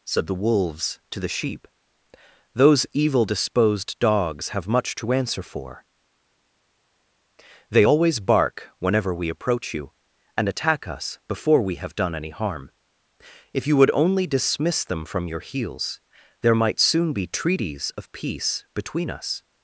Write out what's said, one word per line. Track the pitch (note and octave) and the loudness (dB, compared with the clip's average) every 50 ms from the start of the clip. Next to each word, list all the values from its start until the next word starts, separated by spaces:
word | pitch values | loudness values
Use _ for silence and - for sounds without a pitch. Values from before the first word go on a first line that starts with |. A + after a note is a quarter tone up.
| _ | _
said | - - G#2 F2 | -2 -2 -2 -2
the | E2 F#2+ | -2 -4
Wolves | F2+ G2+ A#2 A#2 G2+ F#2 E2+ D2+ D#2+ - - - _ _ _ | -2 0 2 2 2 2 0 -2 -6 -8 -8 -8 _ _ _
to | - G#2 | -8 -6
the | F2+ | -6
Sheep. | F2 - - - C#3+ F#2 - - _ _ _ _ _ _ _ _ _ - _ - _ _ _ _ _ _ | -4 -4 -4 -6 -6 -8 -10 -14 _ _ _ _ _ _ _ _ _ -20 _ -20 _ _ _ _ _ _
"Those | A2+ C3+ D#3 D3+ C3+ - - | 6 6 6 6 6 2 -2
evil | - C#3+ D3+ D3+ C3+ B2+ A2+ | 0 0 0 2 4 2 2
disposed | F#2+ G#2+ - - - _ A#2+ A#2 G#2+ G#2 G2 - - - _ | 2 0 -4 -4 -2 _ 4 4 4 2 0 -4 -10 -4 _
Dogs | A#2+ A2 G#2+ G#2 F2+ D#2+ D2+ D2 - - | 2 2 4 2 0 -2 -4 -6 -10 -6
have | - G2+ E2+ | -6 -6 -2
much | F#2+ A#2 B2 - - - | 0 0 0 0 -2 -10
to | - - G#2+ | -6 -4 -2
answer | B2+ C3+ B2+ A#2+ - G2 | 0 0 0 -2 -6 -8
for. | F2 - - D2 C2+ B1+ B1 - _ _ _ _ _ _ _ _ _ _ _ _ _ _ _ _ _ _ _ _ _ _ _ _ _ _ _ _ _ _ _ _ - - - - _ _ | -8 -8 -10 -10 -10 -10 -14 -18 _ _ _ _ _ _ _ _ _ _ _ _ _ _ _ _ _ _ _ _ _ _ _ _ _ _ _ _ _ _ _ _ -20 -20 -20 -20 _ _
They | G2+ A2+ G#2 | 4 6 6
always | A2+ D3 D#3 E3+ E3+ D3 A#2+ | 6 6 4 4 2 0 0
bark | G2 A#2 A2+ G2 D#2+ B1+ _ - - - _ _ | 2 4 4 4 4 2 _ -10 -20 -20 _ _
whenever | F2+ F#2 G2+ A2 F#2 F#2+ F2 | 0 2 2 2 0 0 -4
we | E2+ F2+ E2 | -2 -4 -4
approach | D#2 _ - B2+ B2 A#2+ - - - | -4 _ -2 -2 -2 -2 -2 -6 -8
you, | D2+ C#2+ C#2 _ _ _ _ _ _ _ _ _ | -8 -8 -8 _ _ _ _ _ _ _ _ _
and | - G#2+ G2 | -2 0 0
attack | - - - D#3+ D#3 C#3+ - | -2 0 -2 -2 -2 -2 -4
us | F2+ C#2 C2 - - - _ _ | -10 -10 -8 -10 -12 -12 _ _
before | - G2+ - - D#3 D#3 C3+ | -8 -8 -2 4 4 4 6
we | G#2 F#2+ F2 | 4 2 -2
have | D2 F#2 F2 - | -4 -6 -8 -2
done | - G2 F2 E2 | -2 -2 -2 -2
any | D#2 D#2 D#2 | -4 -8 -8
harm. | D2+ - A2 G2+ E2+ C#2+ C2+ - _ _ _ _ _ _ _ _ _ _ - - - - _ _ - | -6 -4 -4 -4 -4 -6 -10 -16 _ _ _ _ _ _ _ _ _ _ -20 -20 -20 -20 _ _ -6
If | C#3+ - | -4 0
you | C#3+ D3+ | 2 6
would | C3+ C3+ A#2 | 6 6 6
only | - C3 D#3 F3+ F#3+ F#3+ F#3 | 6 2 2 2 2 0 0
dismiss | D3 C3+ C3 - - - - D3+ E3+ E3 - - | 0 -2 -2 0 -2 -2 0 0 -2 0 -2 -4
them | - F#2 D#2+ D#2 | -4 -4 -4 -4
from | - - F#2 F2 E2+ | -4 -4 -4 -4 -2
your | D#2+ D#2+ | -6 -8
heels, | - - - C3+ A#2 E2 C2 - - - - _ _ _ _ - - _ _ _ | -8 -6 -6 -6 -6 -6 -6 -8 -8 -10 -10 _ _ _ _ -20 -20 _ _ _
there | - A#2 A#2 | 2 2 4
might | A2+ A2+ A2 - - | 4 2 0 0 0
soon | - - - E3 E3+ E3 | 0 2 2 2 0 0
be | C3+ G#2+ F#2 | 0 -2 -4
treaties | - - - - E3 F#3 D#3+ A2+ D#2+ C#2+ C#2 - - - - | -4 -6 -4 -2 0 0 0 -2 -4 -4 -6 -8 -8 -8 -10
of | - _ | -14 _
peace | - - - C#3+ F2+ C2+ - - - - - _ _ | -14 -8 -8 -6 -6 -4 -6 -6 -6 -6 -12 _ _
between | G#2+ - - - E3+ F3 C3 | -8 -6 -4 -6 -4 -4 -4
us." | D2+ - - - - - _ _ _ _ | -6 -8 -8 -8 -10 -10 _ _ _ _